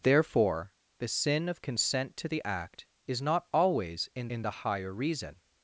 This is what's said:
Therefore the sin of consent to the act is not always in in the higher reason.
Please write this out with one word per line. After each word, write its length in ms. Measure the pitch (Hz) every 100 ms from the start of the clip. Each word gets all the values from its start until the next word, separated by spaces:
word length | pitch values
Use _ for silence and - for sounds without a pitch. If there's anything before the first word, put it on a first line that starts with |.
Therefore 680 | 127 143 165 123 101 82 98 _ _ _
the 100 | 117
sin 400 | - 147 151 170
of 140 | 175
consent 560 | - 117 - 131 135 -
to 100 | 156
the 140 | 156
act 440 | - 92 85 - - _
is 160 | - 123
not 240 | 143 170 _
always 560 | 151 185 147 87 85 -
in 140 | - 120
in 140 | 117
the 200 | 107 -
higher 300 | 110 98 95
reason. 480 | 98 147 156 76 73 _ _